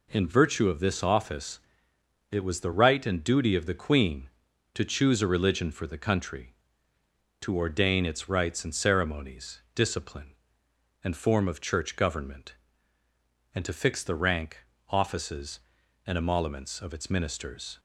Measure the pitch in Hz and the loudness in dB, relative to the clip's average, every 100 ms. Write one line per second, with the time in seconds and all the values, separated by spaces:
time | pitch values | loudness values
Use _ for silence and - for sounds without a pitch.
0 | _ 110 85 107 151 - 104 76 95 - | _ 0 2 6 4 4 0 2 0 0
1 | 90 104 - 73 - - _ _ _ _ | 2 2 0 -8 -8 -14 _ _ _ _
2 | _ _ _ 104 92 87 90 85 123 139 | _ _ _ -4 -2 -4 -2 6 6 6
3 | 117 87 78 135 117 92 78 - - 143 | 0 -2 2 4 4 2 0 -8 2 4
4 | 95 69 67 _ _ _ _ - 104 - | 4 -2 -12 _ _ _ _ -4 -4 2
5 | 139 117 101 90 95 - 87 - 80 76 | 2 4 2 4 2 2 -4 -6 -10 -6
6 | - 95 - 69 64 _ _ _ _ _ | -2 -2 -2 -12 -14 _ _ _ _ _
7 | _ _ _ _ - 90 85 78 95 95 | _ _ _ _ -2 0 0 2 4 4
8 | 87 78 - 92 85 - 87 - 107 95 | 0 -4 -2 0 0 -2 -8 0 4 4
9 | 82 76 69 65 - - _ - 110 - | 2 -4 -10 -14 -18 -18 _ 0 0 0
10 | - - 71 _ _ _ _ _ _ _ | -8 -14 -16 _ _ _ _ _ _ _
11 | 95 82 - 110 98 82 - 95 80 - | -6 0 2 4 2 -2 -2 -2 -2 0
12 | 95 82 67 67 - - _ _ _ _ | 0 0 -8 -14 -18 -20 _ _ _ _
13 | _ _ _ _ _ 98 95 87 135 - | _ _ _ _ _ -8 -6 -2 -2 -2
14 | - 80 90 85 78 - _ _ _ 98 | -6 0 0 0 -4 -14 _ _ _ 0
15 | 98 82 - 73 71 - _ _ _ _ | 0 -4 -6 -10 -10 -16 _ _ _ _
16 | - 87 85 87 80 69 69 - 90 82 | -6 -2 0 0 0 -6 -10 -10 -10 -10
17 | - 95 78 - 69 58 - - | -2 -2 -2 -6 -10 -12 -14 -14